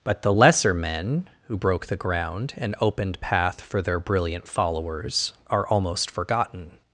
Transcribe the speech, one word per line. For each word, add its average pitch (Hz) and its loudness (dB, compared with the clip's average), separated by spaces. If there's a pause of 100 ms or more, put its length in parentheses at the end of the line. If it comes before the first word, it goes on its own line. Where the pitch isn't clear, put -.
But - -2
the 101 4
lesser 110 6
men 87 -2 (200)
who 107 -4
broke 92 0
the - -4
ground 87 -4
and 104 -4
opened 101 0
path 90 0
for - -2
their 87 0
brilliant 87 -2
followers 82 -2 (160)
are 104 0
almost 92 0
forgotten. 90 -4 (240)